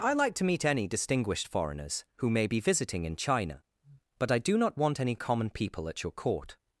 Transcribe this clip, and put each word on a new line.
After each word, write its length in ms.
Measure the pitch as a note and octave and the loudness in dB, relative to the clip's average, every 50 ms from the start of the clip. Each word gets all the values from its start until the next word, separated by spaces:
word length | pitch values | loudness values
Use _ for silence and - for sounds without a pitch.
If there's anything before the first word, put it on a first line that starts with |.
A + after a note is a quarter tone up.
| - | 2
I 100 | B3 C#4+ | 2 2
like 200 | C#4+ C#4+ B3 F#3 | 2 2 0 0
to 80 | - F#3 | 0 0
meet 220 | F#3 F3+ D#3+ - | 0 2 2 2
any 220 | D3+ C#3+ B2+ G2+ | 2 2 2 0
distinguished 600 | F2 A2+ G#2+ - - C3+ B2+ A#2 G#2 F2 - - | 0 -2 -4 0 0 0 0 2 0 -2 -2 -4
foreigners 580 | - - G2 E2 D2+ D2 D2 C#2+ D2 - - - _ _ | -2 -2 0 0 0 -2 -6 -6 -6 -6 -8 -8 _ _
who 140 | - C3 A#2 | -2 0 2
may 160 | A2+ A2+ A2 | 2 2 2
be 120 | G2+ A#2 A2+ | 2 0 0
visiting 460 | - F#3+ F#3+ - B2+ - - F2+ E2 | 2 2 2 2 0 -2 -2 -2 -2
in 100 | D#2+ E2 | -2 -4
China, 460 | - - - C3+ A#2+ G2 D#2+ C#2+ C2+ _ _ _ _ _ - - - _ _ _ | -4 0 0 0 0 0 -4 -6 -12 _ _ _ _ _ -20 -20 -20 _ _ _
but 140 | _ C3 A#2 | _ 0 2
I 80 | B2+ A#2+ | 2 2
do 180 | - - G3+ | 4 2 2
not 180 | A3+ A#3 G#3+ - | 4 2 2 2
want 240 | C#3+ D3 D3+ C#3+ - | 0 0 0 2 0
any 140 | C3 B2 A#2+ | 0 -2 -2
common 380 | - - - A#2+ A#2 A2+ G#2+ | -2 -2 -2 0 0 0 -2
people 360 | - - A2+ F#2+ - - D#2+ | -2 -2 -4 -2 -2 -6 -6
at 140 | E2 - - | -6 -6 -4
your 100 | - E2+ | -6 -6
Court." 460 | - - - C3 G2+ D2+ C#2 - - _ _ _ _ _ | -6 -2 -2 -2 -2 -2 -4 -12 -20 _ _ _ _ _